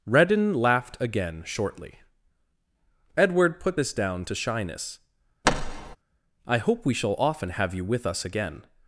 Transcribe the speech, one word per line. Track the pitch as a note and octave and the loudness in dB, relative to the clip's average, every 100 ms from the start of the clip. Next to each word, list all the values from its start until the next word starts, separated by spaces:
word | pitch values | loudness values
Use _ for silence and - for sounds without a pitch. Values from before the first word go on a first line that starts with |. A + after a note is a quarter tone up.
Reddin | - B2+ F3 G#3+ G#3 | 6 6 6 4 2
laughed | D3+ A#2+ B2 - - | 4 4 2 0 -6
again | B2 G#2+ F2 D#2+ | -2 -2 -2 -6
shortly. | E2 - G2+ - - - _ _ _ _ _ _ _ _ _ _ _ | -8 -4 -4 -4 -18 -18 _ _ _ _ _ _ _ _ _ _ _
Edward | - G3 F3+ F3 E3+ | 2 4 6 4 2
put | F#3+ | -2
this | F3+ C#3 | -2 -2
down | - G2 F2+ | -2 -2 -2
to | F2+ | -4
shyness. | G2 - A2+ F#2 - - - _ _ _ _ - - - - - - _ _ _ _ - | -4 -4 -4 -4 -8 -12 -14 _ _ _ _ -2 -2 -4 -8 -14 -20 _ _ _ _ -2
'I | A#2+ | 0
hope | G#2+ A#3 C#3+ | 2 0 0
we | |
shall | A#2 G#2+ G2+ | 0 0 2
often | C#3+ D3+ F#2 | 0 0 -6
have | G2 F#2+ | -2 -2
you | F#2 | -2
with | F2+ A#2 F#2+ | -2 -2 -2
us | E2+ | -4
again.' | F#2 G#2+ F#2+ C#2+ - _ | -4 -4 -4 -8 -20 _